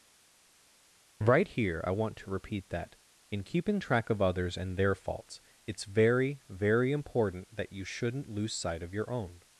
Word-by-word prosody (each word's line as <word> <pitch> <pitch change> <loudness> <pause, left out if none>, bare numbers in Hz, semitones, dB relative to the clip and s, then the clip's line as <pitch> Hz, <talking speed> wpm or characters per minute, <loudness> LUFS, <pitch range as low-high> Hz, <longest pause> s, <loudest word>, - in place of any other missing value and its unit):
Right 125 - +7
here 90 -10 -1
I 90 - 0
want 110 +3 -1
to 95 - -13
repeat 95 +1 -6
that - - -6 0.3
in 100 -1 -4
keeping 195 - 0
track 120 -10 +2
of 105 -3 +1
others 90 -1 +1
and 90 +1 -6
their 95 0 +5
faults - - -9 0.2
it's - - -6
very, 125 +7 +4
very 110 +6 +3
important 110 -8 -1
that 100 -5 -5
you 100 0 -9
shouldn't 125 +8 -3
lose 110 0 -3
sight 85 -1 -3
of 85 +3 -10
your 110 +3 -3
own. 90 -8 -6
105 Hz, 170 wpm, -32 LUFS, 95-120 Hz, 0.3 s, Right